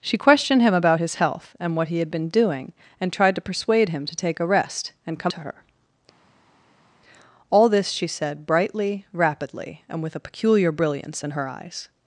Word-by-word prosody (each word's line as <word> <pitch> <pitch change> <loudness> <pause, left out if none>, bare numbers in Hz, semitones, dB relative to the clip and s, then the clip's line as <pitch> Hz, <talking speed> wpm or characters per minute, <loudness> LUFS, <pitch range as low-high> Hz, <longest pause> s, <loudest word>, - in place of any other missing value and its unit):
She 230 - -1
questioned 280 0 +6
him 225 -4 +5
about 170 -2 +4
his 165 -1 -3
health 170 -3 -2
and 170 -1 -3
what 165 0 -1
he 170 0 -2
had 165 -1 -2
been 165 0 -4
doing, 165 - 0 0.3
and 185 -2 -3
tried 195 -1 +4
to - - -5
persuade 220 +3 +1
him 145 -3 -6
to 165 - -6
take 170 -2 -3
a 170 - -1
rest 195 +2 0
and 160 -2 -8
come 175 +2 -2
to - - -10
her. - - -13 1.9
All 215 +4 +7
this 200 -3 +2
she 175 - -2
said 150 -2 -6
brightly, 200 +4 0
rapidly, 150 -3 -3
and 165 - -7
with 160 0 -7
a - - -9
peculiar 210 -7 +2
brilliance 150 -1 -3
in 145 0 -6
her 140 -2 -4
eyes. 175 +6 -11
170 Hz, 195 wpm, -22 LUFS, 160-200 Hz, 1.9 s, All